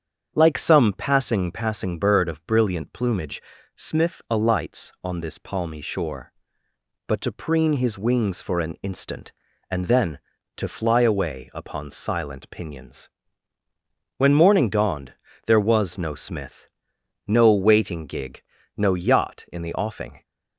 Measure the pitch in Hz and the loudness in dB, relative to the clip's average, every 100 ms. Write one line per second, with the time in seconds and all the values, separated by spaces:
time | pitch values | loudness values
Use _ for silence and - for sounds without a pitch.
0 | _ _ _ - 160 - - 156 113 - | _ _ _ 4 4 4 4 6 4 0
1 | - 139 - 104 87 - 113 107 95 85 | 0 0 2 0 -2 -2 -4 -4 -4 0
2 | 101 101 85 78 - 113 107 87 73 - | 2 2 2 -6 0 2 2 -2 -6 -4
3 | 123 104 76 - - - _ - - 156 | -2 -2 -4 -10 -16 -20 _ -12 -4 0
4 | 170 - _ 110 110 101 80 - - _ | -2 -4 _ 0 2 0 -2 -4 -4 _
5 | 92 87 80 - - 95 85 78 - - | -6 -4 -6 -8 -6 -6 -4 -8 -8 -4
6 | 82 69 62 _ _ _ _ _ _ _ | -4 -6 -14 _ _ _ _ _ _ _
7 | - 107 - - - 160 160 139 123 104 | -6 -4 -4 -6 -2 2 2 2 0 0
8 | 110 127 104 90 - 87 80 - 101 90 | 0 2 0 -2 -2 -2 -2 -4 -6 -6
9 | - - - _ _ _ _ 92 90 127 | -6 -8 -12 _ _ _ _ -4 2 2
10 | 90 73 _ _ _ - 95 - 113 120 | 2 -4 _ _ _ -8 -8 -2 0 2
11 | 120 101 85 65 62 78 - 78 73 - | 2 0 -2 -6 -12 -12 -8 -8 -6 -4
12 | - 90 73 71 - - 82 69 64 - | -2 -4 -4 -10 -14 -10 -10 -10 -12 -12
13 | - _ _ _ _ _ _ _ _ _ | -14 _ _ _ _ _ _ _ _ _
14 | _ _ 135 147 180 202 117 104 104 73 | _ _ 4 6 6 6 2 2 0 -2
15 | 65 _ _ _ - 110 104 110 95 - | -8 _ _ _ 2 2 4 2 2 -2
16 | 82 73 - 80 69 - _ _ _ _ | -4 -4 -6 -8 -10 -16 _ _ _ _
17 | _ _ - 113 117 104 98 107 107 85 | _ _ 0 4 6 6 4 4 2 -6
18 | 76 73 65 67 _ _ _ - 104 92 | -6 -8 -8 -14 _ _ _ -2 0 2
19 | 92 123 - - - 85 85 - 107 - | 2 2 0 -10 -12 -8 -6 -4 -6 -6
20 | 60 71 _ _ _ | -14 -14 _ _ _